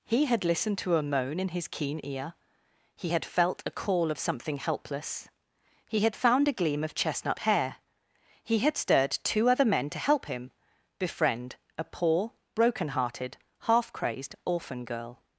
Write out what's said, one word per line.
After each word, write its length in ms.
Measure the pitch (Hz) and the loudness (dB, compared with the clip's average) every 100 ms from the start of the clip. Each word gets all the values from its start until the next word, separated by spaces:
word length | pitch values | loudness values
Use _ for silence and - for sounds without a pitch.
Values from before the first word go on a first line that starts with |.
He 220 | _ 247 | _ 2
had 180 | 285 233 | 4 2
listened 340 | 170 170 214 196 | 2 0 0 -2
to 160 | 185 | 2
a 80 | 165 | 2
moan 360 | 147 143 127 165 | 2 0 0 -2
in 100 | 190 | -2
his 180 | 175 165 | -4 -6
keen 320 | - 143 151 | -4 -4 -4
ear; 300 | 147 135 147 - _ _ _ _ _ | -6 -6 -8 -12 _ _ _ _ _
he 160 | _ 165 | _ -2
had 160 | 170 - | -2 0
felt 360 | - 170 - 151 | 2 2 0 -6
a 60 | |
call 380 | - - 180 165 | -4 0 2 2
of 60 | 151 | 0
something 360 | - 139 - 143 | -2 -2 -4 -4
helpless; 720 | - 143 - 143 - - - _ _ _ _ _ _ | -2 -4 -4 -8 -6 -12 -14 _ _ _ _ _ _
he 140 | 220 | 2
had 140 | 220 - | 2 4
found 320 | 240 269 285 | 2 4 2
a 40 | |
gleam 320 | - 165 147 | 2 0 0
of 100 | 151 | -4
chestnut 460 | - 165 143 147 - | -2 -2 -2 -4 0
hair; 380 | 220 190 131 - _ _ _ _ _ _ | 2 2 0 -6 _ _ _ _ _ _
he 160 | - 226 | -2 2
had 180 | 254 - | 2 0
stirred 400 | - 147 139 - | 2 4 4 -2
two 260 | - 214 240 | -2 2 2
other 160 | 247 247 | 4 4
men 240 | 147 143 | 2 -2
to 60 | 151 | -4
help 280 | - 302 - | 2 2 0
him 260 | 123 127 _ _ _ _ _ | -8 -8 _ _ _ _ _
befriend 580 | 170 - 147 117 127 - _ - | -6 2 2 2 -6 -12 _ -10
a 60 | |
poor, 480 | - - 165 165 226 _ _ - | -8 0 2 2 0 _ _ 2
broken 340 | 233 - 151 | 2 2 -2
hearted, 480 | 131 123 - 127 - _ _ | 0 -2 -4 -10 -10 _ _
half 300 | - 233 - | 2 2 2
crazed 420 | - 120 123 139 - - | -4 -4 -4 -10 -6 -2
orphan 400 | 175 - 123 120 | -2 -4 -8 -6
girl. 360 | 117 117 120 _ | -8 -8 -14 _